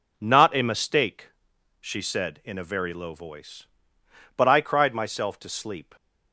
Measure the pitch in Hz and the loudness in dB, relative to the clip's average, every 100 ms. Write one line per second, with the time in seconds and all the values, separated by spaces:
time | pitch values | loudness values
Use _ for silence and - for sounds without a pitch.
0 | _ _ 107 135 160 139 120 110 - 156 | _ _ 4 6 6 4 -2 -2 0 0
1 | 117 - - _ _ _ _ _ - 107 | 0 -4 -20 _ _ _ _ _ -10 -8
2 | - 107 87 76 - 95 82 98 90 87 | -4 -4 -4 -8 -12 -12 -6 -6 -6 -8
3 | 87 78 85 73 - - - _ _ _ | -10 -12 -16 -16 -18 -20 -20 _ _ _
4 | _ - - - 127 147 147 147 143 113 | _ -20 -16 2 4 4 4 2 2 0
5 | 107 - 104 - - - 110 92 - - | -6 -4 -6 -6 -12 -12 -10 -12 -14 -20
6 | _ _ _ | _ _ _